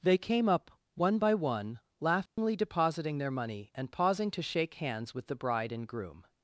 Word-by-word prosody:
They 185 0 +7
came 225 +3 +2
up 175 -3 +2 0.2
one 185 +5 +3
by 215 0 +5
one, 120 - -2 0.2
laughingly 195 +7 +1
depositing 165 -7 +1
their 140 -1 -1
money, 110 -5 -5
and 130 -1 -6
pausing 195 +3 +2
to 185 - -4
shake 165 -1 -1
hands 115 -8 -5
with 125 -1 -7
the 140 - -5
bride 120 -2 -1
and 115 0 -6
groom. 110 -6 -9
155 Hz, 185 wpm, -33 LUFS, 120-185 Hz, 0.2 s, They